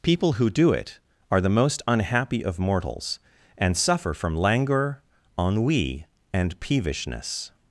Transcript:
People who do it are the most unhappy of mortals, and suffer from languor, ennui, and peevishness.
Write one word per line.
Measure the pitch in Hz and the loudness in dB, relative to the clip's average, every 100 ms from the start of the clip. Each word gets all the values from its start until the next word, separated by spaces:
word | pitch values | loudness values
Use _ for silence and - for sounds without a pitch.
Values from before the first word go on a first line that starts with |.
People | - 170 175 | 2 2 2
who | 117 117 | 2 2
do | 120 165 | 4 4
it | 64 - - _ _ _ | 2 -4 -20 _ _ _
are | 95 | 2
the | 95 | 4
most | 107 143 - - | 4 2 0 0
unhappy | 117 101 123 127 120 | 0 0 -2 -2 -4
of | 101 87 | -4 -2
mortals, | 92 95 78 - - - _ _ _ | 0 0 -2 -8 -10 -10 _ _ _
and | - 92 87 | 0 0 2
suffer | - 175 87 | 0 0 -2
from | 76 85 | -4 -4
languor, | 80 98 117 135 135 143 139 _ _ _ - | 0 2 2 0 0 -2 -6 _ _ _ -2
ennui, | 90 107 120 151 69 67 - _ _ | 0 2 2 0 -2 -6 -14 _ _
and | 95 90 - | -2 -2 -4
peevishness. | - 139 85 67 - 58 - - - _ _ | -2 0 0 -4 -8 -10 -8 -10 -12 _ _